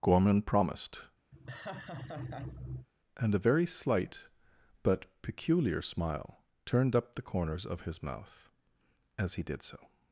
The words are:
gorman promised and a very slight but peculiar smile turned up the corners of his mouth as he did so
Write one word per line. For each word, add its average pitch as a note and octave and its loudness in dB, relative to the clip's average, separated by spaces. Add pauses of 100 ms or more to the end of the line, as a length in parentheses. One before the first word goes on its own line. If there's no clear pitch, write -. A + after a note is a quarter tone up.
gorman G2+ 6
promised - 0 (2250)
and G#2+ 2
a - 4
very C3+ 4
slight - -2 (560)
but - 0
peculiar D#3 0
smile - -4 (200)
turned B2 2
up - 0
the - -8
corners D#2+ -2
of - -6
his D#2+ -8
mouth - -12 (680)
as F#2 -2
he E2+ -4
did D2+ -6
so - -16 (220)